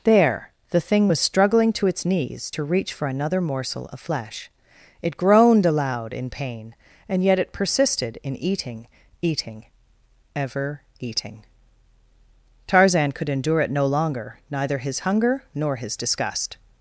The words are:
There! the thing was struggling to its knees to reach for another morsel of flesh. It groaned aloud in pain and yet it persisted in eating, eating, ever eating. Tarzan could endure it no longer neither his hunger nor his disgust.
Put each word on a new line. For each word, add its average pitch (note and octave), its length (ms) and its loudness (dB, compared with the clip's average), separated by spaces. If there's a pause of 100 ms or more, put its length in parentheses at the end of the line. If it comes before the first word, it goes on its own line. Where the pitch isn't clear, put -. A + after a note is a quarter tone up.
There! D#3 480 4 (200)
the F3 100 2
thing G#3 280 2
was E3+ 120 2
struggling A3 540 2
to - 140 0
its - 180 -2
knees D#3+ 460 -2
to - 140 -6
reach F3+ 300 -2
for D3+ 140 -6
another D3 340 -2
morsel C3 520 -6
of - 80 -14
flesh. A#2+ 500 -8 (500)
It E3 160 -4
groaned G#3+ 480 6
aloud C3+ 480 0
in B2 160 -6
pain A2+ 460 -8 (340)
and F#3 140 0
yet F#3+ 160 4
it - 140 -2
persisted F#3+ 680 -2
in C3+ 140 -4
eating, B2 500 -4 (360)
eating, A2+ 420 -4 (720)
ever C#3 480 -4 (160)
eating. G#2+ 460 -8 (1200)
Tarzan F3 460 4
could D3 160 -6
endure D3+ 320 0
it C3+ 100 0
no C#3 160 0
longer C3+ 520 -2 (120)
neither C#3 280 -4
his C3 220 -6
hunger A#3 440 0 (100)
nor C#3+ 220 -2
his A2+ 200 -8
disgust. - 600 -6 (240)